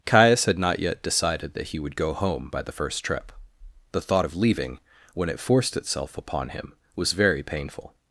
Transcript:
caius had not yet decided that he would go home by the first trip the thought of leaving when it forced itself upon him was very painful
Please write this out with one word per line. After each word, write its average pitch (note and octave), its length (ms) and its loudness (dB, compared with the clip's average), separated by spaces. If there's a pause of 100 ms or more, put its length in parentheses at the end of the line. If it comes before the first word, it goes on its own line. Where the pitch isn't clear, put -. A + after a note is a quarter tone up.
caius A#2 400 8
had F#2+ 120 2
not F2+ 220 0
yet - 240 -2
decided D#2+ 500 -2
that - 140 -8
he D#2+ 120 -6
would D2 160 -6
go D#2 180 0
home D2+ 380 -2
by C#2 100 -4
the - 100 -10
first - 320 -6
trip - 280 -6 (600)
the F#2 100 -2
thought F#2 240 2
of D#2 120 -4
leaving E2+ 440 0 (340)
when E2+ 160 -2
it D2+ 100 -6
forced - 360 2
itself - 420 -4
upon C2+ 320 -4
him - 260 -10 (200)
was F2 180 -2
very F2 300 4
painful - 500 -8 (180)